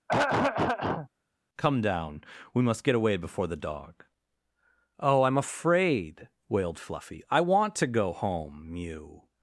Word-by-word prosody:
"Come 140 -7 +2
down. 80 -7 -3 0.3
We 125 - +3
must 115 -2 0
get 140 -4 +4
away 110 -3 +2
before 80 -2 -5
the - - -7
dog." 75 -2 -10 0.9
"Oh, 135 -2 +5
I'm 130 0 +3
afraid!" 140 - +1 0.2
wailed 90 -6 -2
Fluffy. - - -12
"I - - +6
want 200 +4 +3
to 160 - +2
go 110 -8 0
home. 80 -5 -6
Mew! 80 -3 -12
105 Hz, 125 wpm, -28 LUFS, -, 0.9 s, I